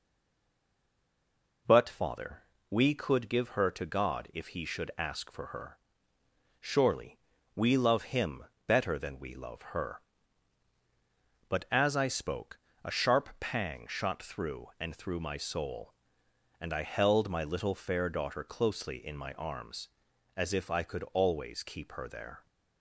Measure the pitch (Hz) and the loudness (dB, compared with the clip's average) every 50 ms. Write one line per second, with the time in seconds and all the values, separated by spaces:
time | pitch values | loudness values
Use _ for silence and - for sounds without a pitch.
0 | _ _ _ _ _ _ _ _ _ _ _ _ _ _ _ _ _ _ _ _ | _ _ _ _ _ _ _ _ _ _ _ _ _ _ _ _ _ _ _ _
1 | _ _ _ _ _ _ _ _ _ _ _ _ _ - 117 120 - - - - | _ _ _ _ _ _ _ _ _ _ _ _ _ 10 10 10 10 6 -4 -4
2 | 98 78 - - - - 73 - _ _ _ _ _ _ 98 110 131 143 147 143 | -4 -4 -2 -6 -10 -12 -12 -16 _ _ _ _ _ _ 2 4 4 4 4 0
3 | - - 139 127 117 104 117 120 123 - - 104 98 92 - - 92 80 - 98 | 2 2 2 2 4 2 0 0 0 0 0 2 2 2 2 -2 -6 -2 0 0
4 | 104 87 69 58 - - - 85 - - - 87 80 - - - 82 78 - - | 0 0 0 -2 -6 -8 -8 -8 -8 -6 -6 -6 -6 -4 -4 -4 -6 -6 -4 -6
5 | 82 76 71 - - - - - 69 - - - - 76 - _ _ _ _ _ | -6 -4 -4 -8 -10 -10 -10 -12 -10 -8 -8 -10 -10 -12 -16 _ _ _ _ _
6 | _ _ _ _ _ _ _ _ _ _ _ _ - - - 143 135 113 82 64 | _ _ _ _ _ _ _ _ _ _ _ _ -10 2 4 6 6 6 4 2
7 | 57 - - _ _ _ _ _ _ _ _ - 110 120 135 131 123 117 117 104 | -6 -14 -18 _ _ _ _ _ _ _ _ 2 4 4 6 6 6 4 4 4
8 | - - - 127 107 78 69 64 - - _ _ _ - 110 127 - 98 80 71 | 0 -2 0 0 0 0 -4 -8 -14 -20 _ _ _ 4 4 4 6 2 -2 -2
9 | 73 71 69 65 67 65 64 65 64 60 58 - - - - 82 73 55 50 - | -2 -6 -8 -8 -10 -12 -10 -10 -10 -10 -10 -12 -14 -4 -4 -2 -2 -2 -6 -12
10 | _ _ _ _ _ _ _ _ _ _ _ _ _ _ _ _ _ _ _ _ | _ _ _ _ _ _ _ _ _ _ _ _ _ _ _ _ _ _ _ _
11 | _ _ _ _ _ _ _ _ _ _ 95 92 - _ 123 127 143 147 143 139 | _ _ _ _ _ _ _ _ _ _ -2 -2 0 _ 2 2 2 2 2 0
12 | 135 127 - - - - 69 60 - _ - _ _ _ _ _ - - - - | 0 0 -2 -2 -4 -4 -4 -4 -6 _ -18 _ _ _ _ _ -8 -4 -2 0
13 | - 127 120 139 - - - - - - - 117 101 82 69 62 57 - - - | 4 6 6 6 4 0 -12 -10 -8 -4 -4 -2 -2 -4 -6 -8 -10 -10 -6 -2
14 | 110 95 85 - - - - - 87 78 69 60 58 - - _ 80 82 76 - | -2 -2 -2 -4 -8 -12 -6 -4 -2 -2 -4 -6 -10 -16 -10 _ -8 -8 -8 -8
15 | - 98 87 85 82 76 73 71 - - - 85 73 67 60 57 57 - _ _ | -6 -4 -4 -2 -2 -4 -6 -6 -6 -4 -2 -2 -2 -2 -4 -8 -10 -14 _ _
16 | _ _ _ _ _ _ _ _ _ _ _ _ 87 85 78 78 76 - - - | _ _ _ _ _ _ _ _ _ _ _ _ -6 -4 -4 -4 -4 -4 2 4
17 | 101 101 104 110 107 101 87 82 78 73 85 87 - 101 95 - - - 92 90 | 4 6 6 4 4 2 -2 -2 -2 -2 -2 0 0 -2 -2 -2 -2 -2 0 0
18 | 90 87 80 82 73 71 - 78 73 - - - 120 110 98 - - - 67 62 | 0 0 0 -2 -4 -2 -6 -8 -10 -10 -2 0 0 0 0 -2 -6 -8 -8 -8
19 | - 73 76 71 69 69 67 - 78 80 71 62 58 55 - - - - _ _ | -8 -10 -8 -8 -8 -8 -8 -6 -6 -6 -4 -6 -8 -10 -12 -12 -12 -14 _ _
20 | _ _ _ _ _ _ _ 92 90 87 98 95 - - 82 85 87 - - 87 | _ _ _ _ _ _ _ -4 -2 0 0 -2 0 0 -2 -2 -2 -2 -6 -8
21 | 82 - _ 92 95 92 82 73 64 58 60 - - - - - 71 - - - | -8 -2 _ 4 4 4 4 0 -4 -8 -10 -10 -10 -10 -10 -10 -12 -10 -10 -10
22 | 65 - - 57 57 60 - - _ _ _ _ _ _ _ _ | -10 -8 -10 -12 -12 -12 -14 -16 _ _ _ _ _ _ _ _